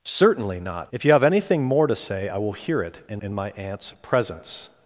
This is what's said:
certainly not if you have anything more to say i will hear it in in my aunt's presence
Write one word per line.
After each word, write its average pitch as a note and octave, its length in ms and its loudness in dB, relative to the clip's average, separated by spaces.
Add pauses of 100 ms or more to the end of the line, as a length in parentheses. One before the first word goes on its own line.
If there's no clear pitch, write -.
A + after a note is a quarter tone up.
certainly G#2+ 560 2
not F2 340 -8
if B2 120 -6
you D3+ 80 8
have C3 100 8
anything F3 420 2
more C#3+ 220 2
to A#2 100 0
say G2 320 -6
i F#2+ 100 -4
will G#2 140 -2
hear C3 300 -4
it E2+ 260 -8
in G#2 140 -8
in G2+ 140 -6
my G2+ 180 -4
aunt's G2 500 -10
presence - 680 -4 (160)